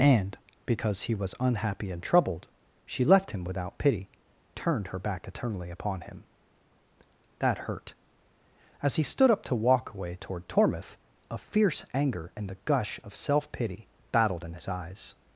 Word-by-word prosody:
And, 110 -9 +6 0.3
because 110 -4 +1
he 115 - 0
was 100 -3 -2
unhappy 110 -5 -1
and 85 -1 -7
troubled, 175 - +3 0.4
she 125 - 0
left 195 +4 +7
him 95 -4 -5
without 90 +1 -5
pity, 110 -10 +1 0.5
turned 130 - -1
her 95 - -6
back 95 0 -5
eternally 95 -2 -5
upon 95 +1 -4
him. - - -14 1.1
That - - +1
hurt. - - -7 0.9
As 145 -1 +4
he 155 - +4
stood 260 - +6
up 220 - +4
to - - -2
walk 125 +1 +3
away 90 -3 -7
toward 90 -2 -8
Tormouth, - - +2 0.3
a - - -5
fierce 210 -4 +1
anger 120 - -1
and 105 -2 -6
the 95 - -9
gush 135 -8 +1
of 100 - -13
self 150 +1 +2
pity 110 -3 -5 0.2
battled 105 -7 +3
in 85 0 -8
his 90 - -11
eyes. 90 +1 -5
105 Hz, 165 wpm, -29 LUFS, 95-130 Hz, 1.1 s, left